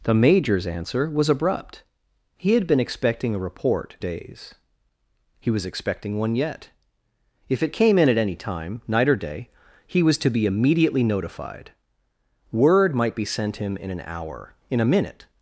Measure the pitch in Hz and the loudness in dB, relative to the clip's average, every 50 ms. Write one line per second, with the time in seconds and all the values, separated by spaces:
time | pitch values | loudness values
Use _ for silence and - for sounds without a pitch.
0 | - - 110 110 117 143 185 196 143 120 101 92 92 90 85 85 87 - - 123 | 2 2 4 6 6 6 6 4 4 2 0 0 0 -4 -6 -6 -8 -6 -4 -4
1 | 143 160 151 151 147 151 143 135 156 185 190 - - - - - _ _ _ _ | -4 -2 0 0 2 2 2 0 0 -2 -2 -4 -8 -14 -20 -20 _ _ _ _
2 | _ _ _ _ _ _ _ _ - 190 226 240 190 165 156 131 120 - - - | _ _ _ _ _ _ _ _ 0 2 2 2 2 2 2 2 2 -2 -6 -2
3 | - 117 117 - - 117 107 95 92 92 - - - 131 107 85 - _ - _ | -2 -2 0 0 -4 -4 -2 -4 -4 -6 -8 -4 -2 0 0 0 -4 _ -12 _
4 | - 87 85 - - - - - - - - _ _ _ _ _ _ _ _ _ | -8 -6 -6 -8 -10 -14 -18 -18 -20 -20 -20 _ _ _ _ _ _ _ _ _
5 | _ _ _ _ _ _ _ _ - 120 110 107 87 92 - - - 104 90 - | _ _ _ _ _ _ _ _ -4 -2 -2 -2 -4 -6 -10 -6 -6 -6 -6 -6
6 | - 104 104 104 110 113 113 120 143 160 - - - _ _ _ _ _ _ _ | -6 -6 -4 -2 -2 -2 -2 -2 -2 -4 -6 -12 -18 _ _ _ _ _ _ _
7 | _ _ _ _ _ _ _ _ _ _ 135 - 160 156 - - 226 226 202 185 | _ _ _ _ _ _ _ _ _ _ -2 -2 -2 -4 0 2 4 4 6 6
8 | 160 135 117 113 110 101 87 82 - - 92 82 80 85 107 117 _ - 110 117 | 4 4 4 2 0 -2 -4 -6 -8 -8 -6 -6 -6 -8 -10 -10 _ -2 0 2
9 | 127 143 135 101 87 76 73 87 123 _ _ _ _ _ _ _ _ _ - 180 | 2 2 2 0 -2 -8 -8 -10 -12 _ _ _ _ _ _ _ _ _ 0 2
10 | 170 160 151 - - 139 113 117 107 101 95 104 120 139 165 170 160 156 - 135 | 2 2 2 2 0 0 0 2 0 0 2 2 2 2 4 2 2 2 2 0
11 | 120 110 104 98 85 82 - - 76 - - - - - _ _ _ _ _ _ | 0 2 0 -2 -4 -6 -10 -12 -12 -12 -12 -16 -18 -20 _ _ _ _ _ _
12 | _ _ _ _ _ _ _ _ _ _ - 110 131 156 185 196 196 185 139 120 | _ _ _ _ _ _ _ _ _ _ 0 4 4 6 6 6 4 2 2 0
13 | 117 113 - 113 107 - - - 107 104 104 - 104 98 98 95 - 98 92 87 | 0 0 -2 -4 -6 -4 -4 -4 -4 -4 -4 -4 -6 -6 -6 -6 -6 -8 -8 -8
14 | - - 85 85 82 78 67 58 50 - _ _ _ _ 131 120 113 120 165 202 | -8 -8 -10 -8 -8 -10 -10 -12 -16 -18 _ _ _ _ 0 0 2 4 2 2
15 | 143 120 - _ - _ _ _ | 0 -2 -8 _ -20 _ _ _